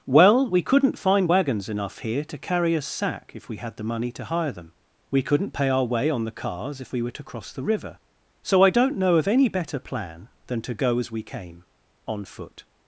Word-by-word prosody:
"Well, 205 - +8
we 180 0 +3
couldn't 275 +6 +3
find 190 -2 +3
wagons 140 - +2
enough 100 -2 -5
here 120 +6 -3
to 150 - -10
carry 170 0 0
us 145 -2 -4
sack - - -4
if - - -14
we 110 - -6
had 115 -1 -9
the 105 - -9
money 115 +2 -3
to - - -10
hire 165 -4 -2
them; 85 -2 -16 0.4
we 135 -1 +2
couldn't 145 +9 0
pay 140 -1 0
our 130 -1 +2
way 120 +4 0
on 120 -7 -1
the 110 - -5
cars 125 +8 -7
if 130 - -12
we 120 -2 -1
were 120 - -3
to 145 - -11
cross 115 -5 -11
the - - -8
river; 215 0 -3 0.4
so 190 -1 +4
I 195 - +8
don't 250 +3 +3
know 185 -3 +3
of 160 - +2
any 255 +5 +5
better 165 -7 -4
plan 90 -3 -9 0.2
than 120 -2 -3
to 125 - -5
go 120 +2 +1
as 120 -1 -4
we 110 -1 -5
came, 90 -8 -12 0.4
on 105 -2 -5
foot. - - -14
135 Hz, 235 wpm, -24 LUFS, 115-180 Hz, 0.4 s, Well